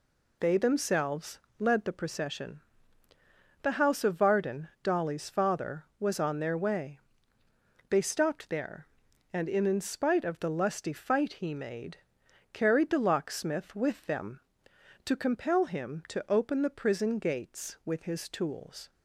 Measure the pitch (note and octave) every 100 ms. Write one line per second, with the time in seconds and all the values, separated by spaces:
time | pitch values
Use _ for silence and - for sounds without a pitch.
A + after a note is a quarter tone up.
0 | _ _ _ _ E3+ F#3+ A#3+ C#4 - E3+
1 | C#3+ D3+ - - _ _ A3 A#3 G3 F3+
2 | D#3+ - D3 - B2+ D3 _ _ _ _
3 | _ _ _ _ _ _ C#4+ B3 C#4+ C#4+
4 | G#3+ E3+ G3 G#3 D#3 B2+ D#3+ _ G3 F3+
5 | D#3+ D3 - - G3 F3+ B2 D3 _ _
6 | G3+ F#3+ D#3 D3+ D#3 E3 G3+ G3+ C#3+ C#3+
7 | _ _ _ _ _ _ _ _ _ G3
8 | - - D#4 D4 - D#3 - - - _
9 | _ _ _ F3+ E3 G3 G3 G3 - -
10 | D4 F4 E3+ E3 E3 D#3+ G3+ - E3+ D3
11 | - C4+ D4 - E3+ C#3+ B2+ A#2+ E3 E3
12 | _ _ _ _ _ - G#3+ B3 D#4 D#4+
13 | G#3 D#3 - - E3 D#3 - G3+ C4+ A3+
14 | - C#3+ G2+ B2+ _ _ _ _ - -
15 | - C4+ C4 A#3+ - F4+ F4 D3+ A#2+ D#3
16 | - - - G#3 A#3 C#4 C#4+ - A3 G3
17 | G#3+ A#3 F3 C3 - - - - - D#3+
18 | - E3 - - E3+ B2+ - - - _